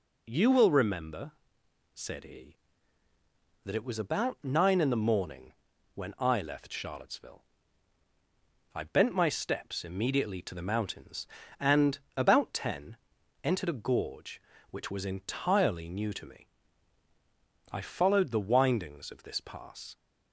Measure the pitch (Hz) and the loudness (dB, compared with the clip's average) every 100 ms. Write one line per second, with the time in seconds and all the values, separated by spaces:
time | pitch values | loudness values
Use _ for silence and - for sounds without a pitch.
0 | _ _ - 123 233 262 208 143 110 90 | _ _ -6 2 4 6 6 6 4 0
1 | 80 78 147 _ _ _ _ _ _ - | -6 -8 -10 _ _ _ _ _ _ -14
2 | - 71 - 67 67 _ _ _ _ _ | -10 -10 -10 -16 -18 _ _ _ _ _
3 | _ _ _ _ _ _ 98 107 123 110 | _ _ _ _ _ _ -6 -4 -4 -6
4 | 101 170 254 - 139 147 190 185 147 117 | -2 0 0 -2 -2 4 4 4 4 4
5 | 107 107 85 67 - _ _ _ _ - | 4 2 0 -8 -18 _ _ _ _ -8
6 | 92 - 127 117 78 73 - - 87 73 | -8 -2 2 2 -2 -10 -10 -10 -8 -10
7 | 67 - 64 50 _ _ _ _ _ _ | -12 -16 -16 -20 _ _ _ _ _ _
8 | _ _ _ _ _ _ _ 80 78 147 | _ _ _ _ _ _ _ -10 0 2
9 | 233 190 165 - - - - - 85 92 | 2 4 2 0 -4 -4 -4 -10 -6 -2
10 | 120 135 107 92 - 90 92 113 98 78 | 0 0 -2 -6 -8 -8 -2 -2 -2 -8
11 | 67 - - - - - 139 147 143 139 | -12 -14 -14 -18 -20 -2 2 4 4 0
12 | _ - 127 254 240 - 123 73 73 113 | _ 0 4 4 4 -6 -6 -6 -10 -16
13 | _ _ _ _ 139 185 170 135 113 123 | _ _ _ _ -2 0 -2 -4 0 0
14 | 78 71 - - _ - _ 95 - 98 | 0 -8 -16 -18 _ -20 _ -10 -6 -4
15 | 95 95 - - - 202 147 85 82 95 | -4 -6 -8 -6 0 4 2 0 -6 -4
16 | 107 101 73 - _ _ _ _ _ _ | -4 -4 -10 -18 _ _ _ _ _ _
17 | _ _ _ _ _ _ _ 101 98 - | _ _ _ _ _ _ _ -10 -10 0
18 | 185 202 156 110 98 123 135 120 80 71 | 4 4 2 0 2 4 4 2 -4 -12
19 | - - - - - - 62 - - - | -16 -16 -10 -12 -10 -14 -14 -16 -18 -20
20 | _ _ _ | _ _ _